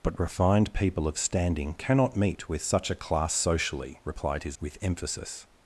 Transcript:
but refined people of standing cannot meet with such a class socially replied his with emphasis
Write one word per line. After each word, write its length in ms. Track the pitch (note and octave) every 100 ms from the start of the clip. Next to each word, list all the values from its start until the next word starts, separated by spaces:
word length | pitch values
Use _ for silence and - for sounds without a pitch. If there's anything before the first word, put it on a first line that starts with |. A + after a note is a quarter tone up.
but 160 | - -
refined 540 | E2+ - F#2 G2+ G#2
people 340 | - G2 F2+ D#2
of 100 | -
standing 560 | - F#2+ F2 D#2+ C#2+
cannot 420 | D#2+ - C3+ C3 G2+
meet 320 | G2+ D#2+ -
with 140 | D#2
such 260 | - F#2+ -
a 60 |
class 380 | F2+ - D#2+ D#2
socially 680 | - F2+ E2 - C#2 C2 C2
replied 400 | - - D2 C#2+
his 140 | - C#2
with 180 | C#2+ -
emphasis 640 | F#2 F2 - - G#1+ - - _